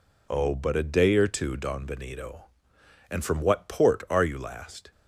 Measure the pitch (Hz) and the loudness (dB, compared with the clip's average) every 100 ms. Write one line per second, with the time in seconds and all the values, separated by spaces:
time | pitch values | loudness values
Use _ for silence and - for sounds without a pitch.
0 | _ _ _ 80 71 67 73 73 76 82 | _ _ _ -2 0 -2 -2 -2 0 4
1 | 92 104 101 - 73 67 69 69 69 69 | 6 6 2 0 -6 -4 -6 -6 -8 -10
2 | 65 64 64 - - _ _ _ _ _ | -10 -12 -12 -16 -20 _ _ _ _ _
3 | _ 87 - 80 78 - - - 143 - | _ -6 -2 0 2 0 -2 4 4 4
4 | - 92 85 69 62 58 - - - _ | 0 2 2 -2 -10 -14 -16 -18 -20 _